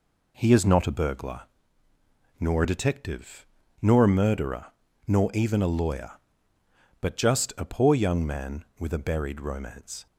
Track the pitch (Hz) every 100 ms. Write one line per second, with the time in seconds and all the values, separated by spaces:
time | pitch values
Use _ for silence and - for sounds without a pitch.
0 | _ _ _ _ 113 117 95 90 90 73
1 | 76 65 67 62 - _ _ _ _ _
2 | _ _ _ _ 82 82 80 90 143 -
3 | - 64 - - _ _ _ _ 104 120
4 | 110 95 104 107 69 62 - _ _ _
5 | - 101 98 107 113 107 90 85 82 67
6 | 60 - _ _ _ _ _ _ _ _
7 | 90 - 117 131 - - - - 135 143
8 | 98 87 78 71 67 71 - _ 82 78
9 | 71 80 71 73 71 69 65 - - -
10 | -